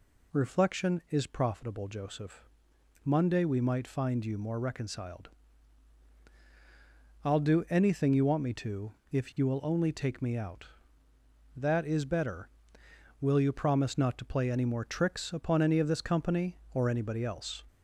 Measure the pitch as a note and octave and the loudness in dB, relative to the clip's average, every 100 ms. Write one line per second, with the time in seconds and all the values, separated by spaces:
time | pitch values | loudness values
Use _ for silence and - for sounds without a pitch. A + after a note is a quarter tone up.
0 | _ _ _ D3 B2+ - F#3+ - F#3 F3 | _ _ _ -2 0 2 2 2 -2 -2
1 | _ D3 - - B2 G2 A#2+ G#2 G2 G#2 | _ -4 -4 -2 -2 -2 -10 -10 -10 -10
2 | G2 - G2+ - - _ _ _ _ _ | -10 -12 -14 -16 -20 _ _ _ _ _
3 | C#3 D3 F3+ F3+ E3+ B2+ B2 B2+ B2 - | 0 2 4 2 2 2 2 0 -4 -4
4 | C3 A#2+ A2 G#2 G#2 A#2 B2+ - A2 - | -2 -2 -2 -6 -4 -4 -6 -6 -10 -10
5 | F#2 F2 - - _ _ _ _ _ _ | -12 -14 -18 -20 _ _ _ _ _ _
6 | - - - - - - - - - - | -20 -20 -20 -20 -20 -20 -20 -20 -20 -20
7 | - - D3 D3+ D3 D#3+ - F3 G3+ E3+ | -20 -8 0 2 4 2 4 4 4 4
8 | C#3+ C3+ C#3 D#3 C3 A2+ A2+ G2+ G#2+ - | 4 4 4 2 -2 -4 -6 -6 -8 -14
9 | _ C#3 - - C3 C3 D3+ E3+ D#3+ D3+ | _ -2 -2 0 0 0 0 0 0 0
10 | C3+ B2 B2 A#2+ G2+ F2 - - _ _ | -4 -2 -4 -4 -6 -12 -20 -20 _ _
11 | _ _ _ _ - B2+ C#3+ D#3+ D3+ D#3 | _ _ _ _ -20 -4 0 0 0 -2
12 | C#3 E3+ C#3 E2+ - _ _ - - - | 0 -2 -2 -6 -14 _ _ -20 -20 -20
13 | - _ C#3 C#3+ C#3 C3+ D3+ C#3 C3+ - | -20 _ 2 4 4 2 2 2 2 2
14 | B2+ - - C#3 B2+ B2 B2 A#2 A2+ - | 0 0 -4 -2 0 0 0 -2 -6 -2
15 | F3+ - - E3 - D#3+ D#3 D#3+ D3+ D#3+ | -2 -2 -8 -6 0 2 4 4 2 0
16 | - E3+ - F3 F3+ - - C3 B2 A#2+ | 0 0 2 0 -2 -8 -6 0 0 0
17 | A2 A2+ A#2 F#2+ - - - _ | -2 -4 -4 -6 -10 -12 -16 _